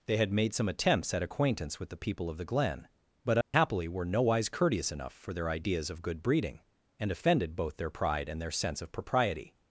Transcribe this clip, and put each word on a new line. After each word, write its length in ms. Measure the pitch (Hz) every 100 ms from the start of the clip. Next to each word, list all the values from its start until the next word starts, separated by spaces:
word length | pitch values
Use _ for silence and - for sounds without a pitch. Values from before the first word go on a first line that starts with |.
| -
They 100 | 107
had 140 | 101
made 240 | 104 110
some 140 | - 104
attempts 440 | 87 190 135 -
at 100 | 92
acquaintance 560 | 87 - 143 117 76 -
with 100 | 92
the 80 | 87
people 320 | - 92 85
of 80 | 80
the 80 |
glen, 420 | 87 127 117 67 - _ _ _
but 140 | - 113
unhappily 500 | - 156 160 98 82
were 180 | 90
nowise 440 | 87 104 123 113 110
courteous 420 | - 175 98 -
enough 220 | 73 64
for 200 | - -
their 160 | 85 82
ideas 400 | 80 101 87 73
of 120 | 82
good 220 | 87 80
breeding, 380 | 113 156 90 60 _ _ _ _
and 120 | 104
offended 440 | 92 165 165 82
both 220 | 85 80 -
their 140 | 80
pride 380 | - 82 76 71
and 120 | 80
their 100 | 82
sense 300 | - 95 73
of 100 | 78
propriety. 640 | - - 131 113 78 - _ _